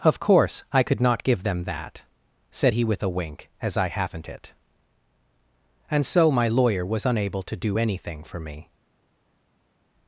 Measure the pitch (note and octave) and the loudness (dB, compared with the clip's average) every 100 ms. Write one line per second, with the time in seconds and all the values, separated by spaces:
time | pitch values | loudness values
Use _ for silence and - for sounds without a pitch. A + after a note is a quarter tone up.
0 | E3 - - F#3 F#2+ - - C3+ - G#2+ | 4 2 4 6 4 -2 0 0 2 2
1 | B2 A#2 - A2 G2+ F2 F2+ D2+ - - | 2 2 0 0 0 -4 -4 -8 -10 -16
2 | _ _ _ _ _ - C3+ A2+ A2+ G#2 | _ _ _ _ _ 0 2 2 0 0
3 | G2+ F2+ D#2+ D2+ - _ A2 G#2 F#2 G#2+ | -2 -4 -6 -10 -18 _ -4 -2 -2 -2
4 | F#2 F2 - - - _ _ _ _ _ | -4 -6 -12 -14 -18 _ _ _ _ _
5 | _ _ _ _ _ _ _ _ _ D3 | _ _ _ _ _ _ _ _ _ -2
6 | C#3+ F3+ D#3+ C3 A#2 A#2+ B2 F#2+ F2+ G#2+ | 2 4 4 4 2 2 2 0 -2 0
7 | C3 A2+ G2+ F#2+ - G2 A2 G2+ A2+ F#2 | 0 0 -2 -4 -6 -4 -2 0 0 -2
8 | - D#2 D#2+ F2 D#2 D2 - _ _ _ | -8 -12 -10 -10 -10 -12 -16 _ _ _
9 | _ _ _ _ _ _ _ _ _ _ | _ _ _ _ _ _ _ _ _ _